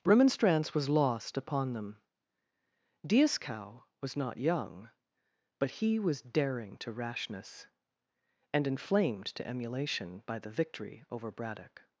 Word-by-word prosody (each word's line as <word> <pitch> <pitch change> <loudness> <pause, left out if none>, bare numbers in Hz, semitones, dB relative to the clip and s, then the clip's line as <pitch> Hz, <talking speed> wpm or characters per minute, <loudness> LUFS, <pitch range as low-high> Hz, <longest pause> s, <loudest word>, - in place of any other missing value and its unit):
Remonstrance 205 -6 +7
was 145 -2 +1
lost 140 -6 +2
upon 135 -2 -1
them. 105 -1 -8 1.0
Dieskau 125 - +2 0.2
was 135 -2 -5
not 130 -6 -3
young, 125 - -1 0.7
but 140 -1 +1
he 220 +5 +1
was 155 - 0
daring 125 -6 -1
to 120 - -7
rashness, 120 +1 -7 0.8
and 145 0 +3
inflamed 135 - +1
to - - -6
emulation 120 -5 -4
by 115 -1 -5
the 105 - -11
victory 160 +3 -5
over 115 -2 -6
Braddock. 110 -4 -10
130 Hz, 120 wpm, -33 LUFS, 115-155 Hz, 1.0 s, Remonstrance